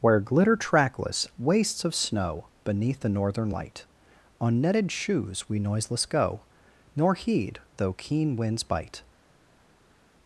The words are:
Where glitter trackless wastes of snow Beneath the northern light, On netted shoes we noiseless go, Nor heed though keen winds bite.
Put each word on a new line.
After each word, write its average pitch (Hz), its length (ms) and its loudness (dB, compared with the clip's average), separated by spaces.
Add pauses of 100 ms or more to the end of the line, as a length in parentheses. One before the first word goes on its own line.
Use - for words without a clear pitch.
Where 110 180 6
glitter 175 360 4
trackless - 720 0 (100)
wastes 185 480 0
of 165 80 0
snow 87 540 -2 (160)
Beneath 107 380 -2
the 110 100 -2
northern 101 420 0
light, - 380 -8 (520)
On 117 220 2
netted 190 300 2
shoes 101 580 -4
we 107 100 -2
noiseless 107 460 -2
go, 101 380 -2 (520)
Nor 175 200 2
heed 147 460 -2 (160)
though 95 180 0
keen 151 420 -2
winds 113 260 -2
bite. - 420 -6 (1200)